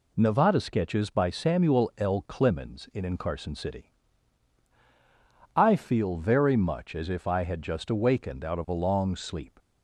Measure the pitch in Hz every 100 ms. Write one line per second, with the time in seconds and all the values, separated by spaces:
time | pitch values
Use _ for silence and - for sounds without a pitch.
0 | _ - 110 110 180 180 - 113 82 107
1 | 104 - 90 - 160 175 170 127 117 -
2 | 101 98 - - 131 78 62 64 - 104
3 | 92 90 85 76 - 76 - - _ _
4 | _ _ _ _ _ _ _ _ _ _
5 | _ _ _ _ _ - 214 202 - 120
6 | 98 85 87 131 143 127 90 76 - 85
7 | 82 90 - 90 90 85 78 80 - 110
8 | 120 131 - 67 78 85 82 87 87 98
9 | 95 90 - 80 - _ _ _